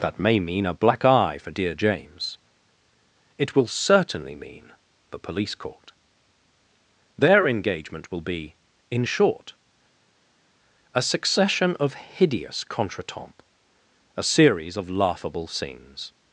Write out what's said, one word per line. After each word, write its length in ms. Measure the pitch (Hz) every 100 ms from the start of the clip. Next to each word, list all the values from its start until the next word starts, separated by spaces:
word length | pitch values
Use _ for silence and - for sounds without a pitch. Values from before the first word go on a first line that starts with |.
That 180 | 82 -
may 200 | 98 113
mean 260 | 85 92
a 80 | 95
black 320 | 82 110 120
eye 320 | 131 131 90 73
for 140 | -
dear 240 | 80 90
James. 640 | 78 107 90 67 - - - _ _ _ _ _ _ _ _ _ -
It 180 | 139
will 120 | 135 117
certainly 680 | - - 196 175 87 69
mean 280 | 73 65 - - _ _ _ _
the 80 | -
police 340 | - 87 104
court. 380 | - - - - _ _ _ _ _ _ _ _ _ _ _ _ -
Their 280 | 147 202 160
engagement 640 | 113 98 85 78 80 -
will 120 | 90
be, 340 | 80 85 80 _ _ _ _
in 140 | 123
short, 500 | 117 - 202 - - _ _ _ _ _ _ _ _ _ _ _ _ _ _
a 80 | -
succession 760 | - - - - 196 - 180 -
of 160 | 143
hideous 680 | - - - 180 107 65 -
contretemps, 800 | - - 101 - - - - - _ _ _ _ _ _ _
a 60 | -
series 560 | - - 151 92 82 98
of 140 | 87
laughable 560 | 92 95 82 87 85 82
scenes." 680 | - 71 62 62 - - _ _